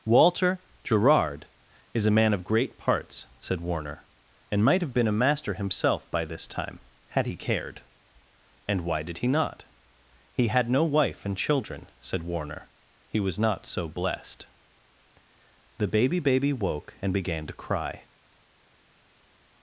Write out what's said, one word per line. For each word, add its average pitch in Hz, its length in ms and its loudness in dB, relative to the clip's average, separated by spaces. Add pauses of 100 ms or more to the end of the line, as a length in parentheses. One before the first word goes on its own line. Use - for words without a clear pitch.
"Walter 170 580 4 (200)
Gerard 101 600 4 (480)
is 107 140 2
a 107 100 6
man 110 160 4
of 90 100 -2
great 110 360 0
parts," - 480 -2 (120)
said 87 220 -2
Warner, 80 460 -4 (420)
"and 104 160 2
might 165 160 4
have 143 120 -4
been 117 140 2
a 107 40 2
master 120 420 0
himself 98 560 -2
by 82 160 -2
this 80 220 -8
time - 320 -6 (300)
had 123 180 0
he 92 100 -6
cared." 80 460 -4 (840)
"And 101 140 0
why 82 220 -2
did 82 160 -8
he 123 100 -2
not?" 139 380 -2 (680)
"He 120 160 0
had 120 220 0
no 139 160 2
wife 139 400 0
and 98 100 -2
children," 107 520 -2 (120)
said 87 240 -4
Warner; 76 460 -6 (400)
"he 110 100 0
was 95 180 0
not 107 280 0
so 85 240 -2
blessed." 87 560 -4 (1300)
The 104 80 0
baby 127 320 2
baby 139 340 2
woke 90 480 -2
and 95 100 0
began 85 360 -2
to - 60 -10
cry. 80 520 -6 (1600)